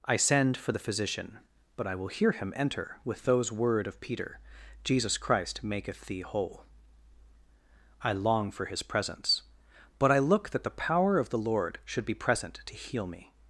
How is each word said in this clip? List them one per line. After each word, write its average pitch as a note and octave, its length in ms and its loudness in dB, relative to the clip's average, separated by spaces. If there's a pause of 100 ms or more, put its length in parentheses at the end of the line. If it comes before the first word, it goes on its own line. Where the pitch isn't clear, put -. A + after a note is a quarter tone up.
I A#2+ 120 2
send C3 400 4
for - 140 -4
the G#2+ 100 -2
physician, G2 600 -4 (360)
but G2+ 120 -4
I F#2 80 -4
will F#2 120 -6
hear G#3+ 240 2
him - 240 -4
enter - 480 -4
with A2+ 200 -6
those B2 280 4
word A2 360 0
of - 120 -10
Peter, - 400 -8 (440)
Jesus B2 340 2
Christ - 460 0
maketh G2+ 420 -6
thee F#2 160 -6
whole; F#2 460 -4 (1400)
I A#2+ 100 2
long G#2 380 2
for - 160 -6
his - 160 -6
presence, - 600 -2 (560)
but C3+ 120 6
I C#3 80 6
look E3 320 4
that C3+ 120 -2
the - 80 -4
power F#3 480 2
of A#2+ 120 0
the A#2+ 80 0
Lord G#2+ 460 0
should A2+ 200 -4
be A2 100 -2
present - 500 -2
to - 80 -12
heal G#2 340 -6
me. F2 280 -14 (140)